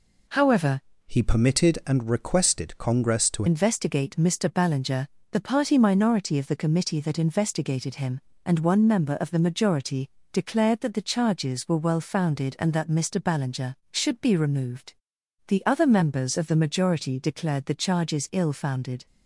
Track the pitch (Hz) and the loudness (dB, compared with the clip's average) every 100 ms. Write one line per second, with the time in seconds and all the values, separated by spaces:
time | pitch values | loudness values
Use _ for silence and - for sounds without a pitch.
0 | _ _ _ 277 285 220 147 135 - - | _ _ _ 2 4 4 2 -2 -8 -20
1 | - 123 - 113 123 135 170 160 - 135 | -2 0 4 4 4 4 2 2 -2 -2
2 | 113 120 - 180 180 - 80 - - 120 | 0 -4 0 0 2 -2 -6 -6 0 2
3 | 117 113 - - 110 160 208 - 160 143 | 2 0 0 0 0 2 0 0 -2 -2
4 | 139 - 170 - 175 180 180 143 131 131 | -4 0 0 0 -2 0 0 0 -2 -4
5 | 139 - - 214 - 269 285 285 214 190 | -6 -12 -6 -6 -2 -2 2 4 4 4
6 | 220 220 - 143 139 147 156 165 - 156 | 2 0 0 -4 -2 -2 0 0 0 -4
7 | 151 151 160 180 208 - 143 131 139 - | -4 -2 0 0 -2 -4 -4 -4 -6 -6
8 | 131 127 - - - 165 165 202 220 208 | -6 -6 -12 -12 -2 0 2 4 4 2
9 | 143 143 - 170 175 165 214 151 - 135 | 0 -2 -2 0 0 0 0 0 -2 -6
10 | 135 - - 202 - 226 220 226 247 208 | -8 -14 -6 -6 -2 0 0 0 -2 -6
11 | - 247 233 180 135 127 - 165 165 165 | -6 -2 0 0 -4 -6 -2 -2 0 -2
12 | - 202 175 139 135 - 165 156 160 160 | -2 -2 0 0 -4 -2 -2 -2 0 -2
13 | 160 196 180 160 131 123 127 131 _ - | 0 -2 -2 -2 -4 -6 -8 -10 _ -4
14 | - 240 269 185 151 143 127 123 - _ | -4 -2 0 2 2 0 -4 -8 -16 _
15 | _ _ _ _ - 196 - 277 311 208 | _ _ _ _ -2 0 2 2 4 6
16 | 160 135 131 - 160 160 156 - 185 165 | 4 0 -2 -4 2 2 2 2 0 0
17 | - 131 156 - 165 143 131 147 - 175 | -2 -4 -4 -4 -4 -4 -4 -4 0 0
18 | 165 151 - 190 165 139 147 131 127 127 | 0 -4 -2 -2 -2 -2 -4 -4 -6 -8
19 | - _ | -12 _